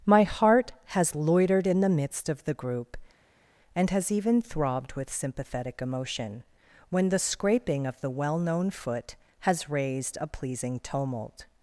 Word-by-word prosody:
My 210 0 +9
heart 225 +4 +5 0.2
has 180 -3 +2
loitered 185 +5 +4
in 185 +1 +4
the 195 -2 +4
midst 140 -2 -2
of 155 -4 -3
the 150 - -1
group, 125 -1 -6 0.8
and 180 +1 +2
has 195 0 +1
even 230 +3 +3
throbbed 135 - -3
with 135 -1 -7
sympathetic 125 -2 -5
emotion, 130 -3 -5 0.5
when 185 +1 +2
the 190 0 +2
scraping 185 - +1
of 130 -2 -6
the 140 - -3
well 145 +4 -1
known 175 +3 0
foot 120 -9 -7 0.3
has 175 -5 +1
raised 135 -3 -2
a 155 - -4
pleasing 125 -4 -6
tumult. 130 -4 -6
150 Hz, 155 wpm, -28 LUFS, 130-185 Hz, 0.8 s, My